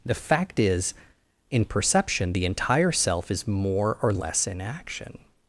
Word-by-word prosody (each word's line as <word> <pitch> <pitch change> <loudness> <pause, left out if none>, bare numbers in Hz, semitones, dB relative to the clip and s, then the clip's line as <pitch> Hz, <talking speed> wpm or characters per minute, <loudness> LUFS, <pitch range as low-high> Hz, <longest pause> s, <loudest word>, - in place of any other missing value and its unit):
The - - -1
fact 180 -5 0
is, 95 -4 +2 0.6
in 115 -4 +1
perception 100 - +1
the 90 -1 -1
entire 160 - +2
self 90 - +1
is 100 -3 -4
more 100 +1 -1
or 105 - +2
less 90 -4 0
in 90 -2 -8
action. 120 - -10
100 Hz, 155 wpm, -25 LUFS, 95-115 Hz, 0.6 s, is